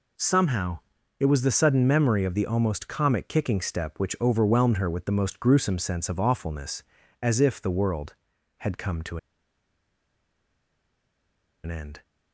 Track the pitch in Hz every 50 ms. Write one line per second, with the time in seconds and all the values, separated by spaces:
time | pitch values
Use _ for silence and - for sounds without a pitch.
0 | _ _ _ - - - 190 185 185 151 127 104 90 90 87 80 _ _ _ _
1 | _ _ _ _ 139 139 143 131 123 135 - - 160 151 135 131 123 127 143 156
2 | 151 127 110 101 95 92 87 101 104 - 113 117 117 110 104 - - - - -
3 | 151 143 127 90 - _ - 156 147 - 110 95 - - - 90 80 78 _ -
4 | 98 90 - - 117 123 113 113 110 104 113 120 127 123 110 95 101 87 82 90
5 | - - 101 101 98 95 - _ - 123 139 139 - - 95 87 - - 90 85
6 | - - 87 87 98 120 127 - - 82 76 73 73 - - - _ _ _ _
7 | _ _ _ _ - 120 110 117 139 135 - - - 98 90 92 101 98 87 76
8 | 73 76 - _ _ _ _ _ _ _ _ _ - 104 90 - - 98 85 82
9 | 82 - 87 80 _ _ _ _ _ _ _ _ _ _ _ _ _ _ _ _
10 | _ _ _ _ _ _ _ _ _ _ _ _ _ _ _ _ _ _ _ _
11 | _ _ _ _ _ _ _ _ _ _ _ _ - 85 82 80 76 73 71 -
12 | _ _ _ _ _ _